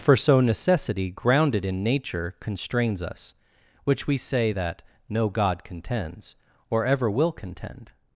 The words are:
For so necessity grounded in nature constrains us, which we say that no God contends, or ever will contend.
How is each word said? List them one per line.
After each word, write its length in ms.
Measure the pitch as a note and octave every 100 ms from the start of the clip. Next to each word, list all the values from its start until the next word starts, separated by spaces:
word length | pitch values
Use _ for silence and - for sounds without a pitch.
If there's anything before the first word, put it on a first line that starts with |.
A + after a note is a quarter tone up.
For 140 | -
so 260 | C3 - C3
necessity 680 | B2 A2 - F3+ - F#2+ F#2+
grounded 560 | F#2 A#2+ C#3 D#3 A2 F#2+
in 180 | F#2
nature 500 | G#2+ C3+ - F2 E2+ -
constrains 600 | - G2 - A#2+ A#2+ F#2
us, 320 | E2+ - - _ _ _ _ _
which 220 | - C#3 -
we 100 | C#3
say 360 | - B2+ A2+
that 320 | G2 F2 E2+ - _ _
no 220 | A2 A2
God 340 | G#2 G2 F2
contends, 720 | - F2 - A#2+ D#2+ - - - _ _ _
or 160 | A2+
ever 260 | A2 C3+ A#2+
will 220 | G#2 E3
contend. 600 | - F2+ F2 - - A2+ _ _